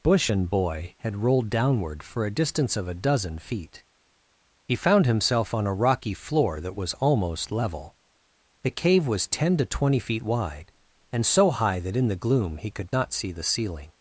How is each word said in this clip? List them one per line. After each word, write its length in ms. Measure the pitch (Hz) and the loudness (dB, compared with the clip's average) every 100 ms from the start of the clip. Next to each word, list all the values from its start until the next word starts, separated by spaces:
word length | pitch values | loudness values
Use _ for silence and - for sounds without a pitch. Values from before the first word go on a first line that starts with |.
Bush 280 | - 185 - | 4 4 4
and 200 | 98 90 | 0 2
boy 460 | 101 90 80 85 _ | 0 0 -4 -10 _
had 180 | 113 101 | -6 -2
rolled 320 | 113 131 110 | 2 2 0
downward 520 | 113 131 123 82 78 | 0 2 0 -2 -8
for 240 | - - 104 | -8 -4 -2
a 60 | |
distance 460 | 107 160 - 131 110 | 0 -2 0 -2 -2
of 100 | 90 | -4
a 60 | |
dozen 440 | 87 135 139 92 80 | -4 0 0 -2 -8
feet. 460 | - 107 78 - _ _ _ _ _ _ _ _ | -6 -8 -8 -18 _ _ _ _ _ _ _ _
He 120 | - 120 | -4 0
found 300 | 170 202 135 | 4 6 6
himself 480 | 110 - 117 110 | 4 2 0 0
on 140 | 113 101 | -2 -2
a 60 | |
rocky 400 | 98 123 127 110 | 2 2 2 -2
floor 480 | 95 - 151 107 78 | -8 -2 0 2 0
that 140 | 87 101 | -6 -6
was 180 | 90 - | -8 0
almost 560 | 139 131 90 82 - | 2 2 0 -4 -4
level. 440 | 107 113 78 - _ _ _ _ _ _ _ | -4 -2 -6 -12 _ _ _ _ _ _ _
The 80 | 135 | -6
cave 360 | - 170 185 143 | 0 4 4 4
was 200 | 101 - | -2 -2
ten 300 | - 160 175 | 0 2 2
to 80 | 139 | 0
twenty 340 | - 139 135 | 0 2 2
feet 240 | - 113 | 0 -4
wide, 500 | 107 117 90 73 - _ _ _ _ | -2 -2 -2 -8 -18 _ _ _ _
and 140 | 123 | -2
so 240 | 113 - 196 | 2 4 4
high 300 | 120 107 92 | 4 0 0
that 180 | 90 110 | -2 0
in 120 | 123 | 0
the 60 | |
gloom 440 | 92 113 131 92 78 | 0 2 2 0 -4
he 100 | 107 | -8
could 240 | - 92 | -8 -4
not 220 | 131 127 | -4 -4
see 160 | - 98 | -6 -8
the 120 | 85 | -6
ceiling. 480 | - - 110 80 73 _ | -4 -2 -4 -6 -12 _